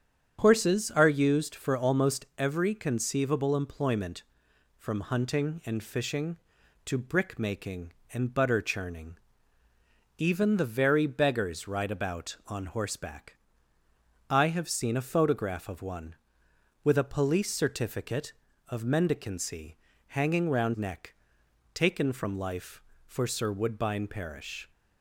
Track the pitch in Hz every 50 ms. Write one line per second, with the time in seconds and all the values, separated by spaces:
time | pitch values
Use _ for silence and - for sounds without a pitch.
0 | _ _ _ _ _ _ _ - - 214 226 220 - 175 185 214 214 - - 151
1 | 156 156 147 139 139 143 143 151 151 - - - - - 131 123 127 127 135 135
2 | 135 139 135 - - _ _ - 135 139 147 165 180 202 214 214 - 160 120 113
3 | - - - 139 139 135 156 139 135 139 143 143 143 131 - - 139 135 120 107
4 | 95 87 87 - _ _ _ _ _ _ _ _ _ _ _ _ - - 110 101
5 | 95 - 127 123 123 123 - 147 143 151 156 165 - 117 113 110 107 - - 123
6 | 120 - - 143 151 165 170 - _ _ _ _ _ _ _ _ _ - 139 127
7 | 127 - - 180 190 - - - 113 104 101 - - 101 92 90 87 87 - _
8 | _ _ - 120 127 123 127 139 135 123 120 107 98 - - 101 92 87 85 82
9 | 80 82 85 - _ _ _ _ _ _ _ _ _ _ _ _ _ _ _ _
10 | _ _ _ - 160 170 180 175 214 208 214 185 160 117 110 127 135 139 147 151
11 | 156 143 127 - 147 143 123 117 104 87 80 - - 101 98 98 101 101 104 87
12 | 98 92 87 85 80 - - - _ - 107 101 95 90 - 117 104 98 - -
13 | - 82 76 76 _ - _ _ _ _ _ _ _ _ _ _ _ _ _ _
14 | _ _ _ _ _ _ 135 135 147 160 165 180 160 - - - - 117 113 123
15 | 120 - - 165 156 151 143 - 110 98 90 85 - - 95 - 95 95 90 85
16 | 80 82 - _ _ _ _ _ _ _ _ _ _ _ _ _ _ 147 143 143
17 | 131 131 - 147 143 139 156 190 208 - - - 156 135 - - 123 104 - 104
18 | - - 113 139 - - - _ _ _ _ _ _ - 127 113 113 120 139 160
19 | 180 165 - - - 107 95 85 - - 87 80 78 76 - _ _ _ _ _
20 | _ _ - 139 143 151 165 175 175 165 139 120 117 113 117 107 107 95 85 -
21 | - - _ _ _ _ _ _ _ _ _ _ _ _ _ - 165 185 180 -
22 | 151 135 127 - - 101 98 95 95 92 92 90 - - - - _ - - -
23 | - - - - 123 120 - - 120 107 101 95 110 113 113 - 117 107 104 101
24 | 104 101 - 107 90 80 73 69 - - - - - _ _ _ _ _ _ _